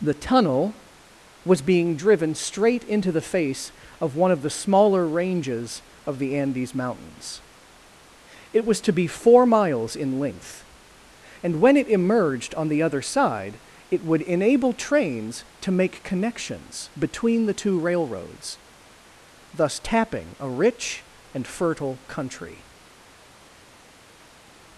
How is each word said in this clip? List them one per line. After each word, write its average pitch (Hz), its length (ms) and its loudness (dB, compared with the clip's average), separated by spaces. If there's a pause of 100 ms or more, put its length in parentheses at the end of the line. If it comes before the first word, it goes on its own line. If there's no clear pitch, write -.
The 151 120 0
tunnel 190 600 2 (680)
was 175 160 4
being 170 340 2
driven 160 380 2
straight 226 500 -2
into 202 280 0
the 156 100 0
face 147 500 -4 (280)
of 147 160 -4
one 185 160 4
of 156 100 0
the 147 80 -4
smaller 196 580 2
ranges 151 760 -4 (240)
of 143 100 -6
the 135 180 -4
Andes 131 380 -4
Mountains. 104 680 -10 (1080)
It 226 140 2
was 220 160 0
to 208 120 2
be 170 120 2
four 240 400 6
miles 170 500 2
in 135 220 -4
length, 120 480 -8 (760)
and 170 140 -2
when 254 200 6
it 262 100 2
emerged 180 680 2
on 156 120 -2
the 151 140 2
other 147 220 0
side 113 560 -2 (320)
it 180 120 0
would 160 200 2
enable 233 500 2
trains 127 720 -2 (140)
to - 120 -4
make 185 320 0
connections - 920 -8
between 226 500 0
the 196 80 -2
two 190 220 0
railroads, 156 840 -4 (920)
thus 151 300 -4
tapping 175 560 -4
a 135 120 -8
rich 175 560 -2 (260)
and 131 160 -8
fertile 143 580 -4
country. - 600 -12 (2000)